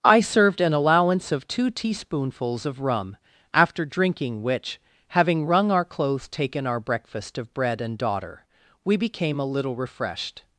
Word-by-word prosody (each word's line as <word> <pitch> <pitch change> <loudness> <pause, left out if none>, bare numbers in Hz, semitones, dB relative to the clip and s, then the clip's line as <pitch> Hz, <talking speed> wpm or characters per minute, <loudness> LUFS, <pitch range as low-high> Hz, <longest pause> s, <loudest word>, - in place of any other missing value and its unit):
I 215 +1 +10
served 200 -4 +4
an 170 -3 +4
allowance 170 +5 +4
of 140 -3 -2
two 250 +1 0
teaspoonfuls 135 - -4
of 135 -3 -5
rum, 110 -7 -3 0.4
after 170 +1 +5
drinking 145 -8 -1
which, 125 0 -3 0.3
having 175 -3 +3
wrung 185 +6 +4
our 180 -2 +4
clothes 140 -6 -3
taken 140 -2 -4
our 120 -1 -1
breakfast 110 -1 -6
of 120 -2 -8
bread 125 -3 -2
and 115 -1 -6
daughter, 100 -2 -4 0.4
we 200 +2 +2
became 175 -9 -2
a 140 - -1
little 135 -2 -3
refreshed. 130 0 -6
145 Hz, 160 wpm, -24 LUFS, 125-180 Hz, 0.4 s, I